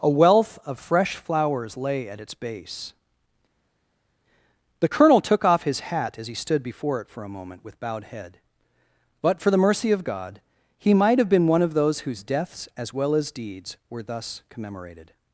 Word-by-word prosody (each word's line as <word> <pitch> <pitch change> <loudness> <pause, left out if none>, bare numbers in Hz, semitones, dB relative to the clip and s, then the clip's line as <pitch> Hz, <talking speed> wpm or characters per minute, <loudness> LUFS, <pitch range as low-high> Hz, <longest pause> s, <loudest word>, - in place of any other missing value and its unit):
A 150 - +4
wealth 180 +10 +5
of 135 -5 -9
fresh 180 +2 0
flowers 145 -9 -3
lay 135 -3 -4
at 100 +1 -13
its 105 - -12
base. 115 -3 -11 1.9
The 165 - +2
colonel 295 - +7
took 210 -1 0
off 175 -2 +4
his 140 -4 -2
hat 165 -8 -5
as 115 0 -10
he 120 - -11
stood 150 +4 -2
before 130 +3 -5
it - - -22
for 120 - -14
a 100 -1 -12
moment 90 0 -15
with 105 - -17
bowed 110 -3 -8
head. 95 -7 -15 0.8
But 180 -3 0
for 200 - +3
the 195 - +3
mercy 210 +4 +2
of 190 -4 0
God, 95 +2 -8 0.4
he 205 - +3
might 210 +5 +5
have 245 -5 +3
been 180 -4 +4
one 165 +1 +4
of 170 -3 0
those 150 0 +1
whose 120 -8 -9
deaths 145 - -5
as 120 -1 -9
well 140 +2 -1
as 155 0 -1
deeds 100 -8 -12
were 120 0 -10
thus 115 +1 -9
commemorated. 90 -7 -14
140 Hz, 190 wpm, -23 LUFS, 110-170 Hz, 1.9 s, colonel